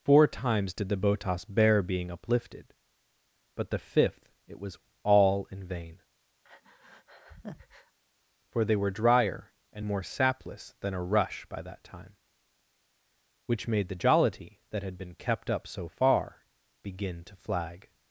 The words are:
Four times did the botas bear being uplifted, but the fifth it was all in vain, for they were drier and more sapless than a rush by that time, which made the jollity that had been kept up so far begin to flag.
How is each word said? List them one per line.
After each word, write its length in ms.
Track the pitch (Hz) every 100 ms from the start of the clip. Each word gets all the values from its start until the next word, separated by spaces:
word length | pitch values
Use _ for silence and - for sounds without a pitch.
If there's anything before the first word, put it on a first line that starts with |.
Four 220 | - 143
times 480 | 151 - 123 107 98
did 160 | - 98
the 80 | 101
botas 480 | 101 104 95 90
bear 380 | - 101 110 107
being 260 | 92 92 90
uplifted, 640 | 87 - 120 - 98 - _ _ _ _ _ _ _ _
but 160 | - 107
the 80 | 101
fifth 540 | - 156 107 - _ _ _
it 120 | -
was 200 | 98 - _ _
all 420 | 101 104 98 98 -
in 120 | 98
vain, 380 | 92 90 82 82 _ _ _ _ _ - _ _ - - _ - - - 214 - - - _ _ _ _ _ _ _
for 140 | 120
they 120 | 107 107
were 140 | 101
drier 640 | 98 113 123 107 98 - _ _
and 140 | 104
more 180 | 104 101
sapless 720 | 90 - 131 131 - 104 - _
than 140 | 101
a 80 | 95
rush 420 | 90 104 92 - -
by 140 | 90
that 240 | 87 -
time, 320 | - 85 92 _ _ _ _ _ _ _ _ _ _ _ _ _
which 240 | - 117 -
made 200 | 107 95
the 80 | 92
jollity 640 | 123 160 127 - 85 _ _
that 120 | 104
had 140 | 95 92
been 200 | 90 87
kept 340 | - 113 -
up 160 | 104 -
so 200 | - 85
far 600 | _ 131 113 - - _ _ _ _
begin 420 | 101 92 98 87
to 120 | 82 98
flag. 540 | - 92 82 90 - _ _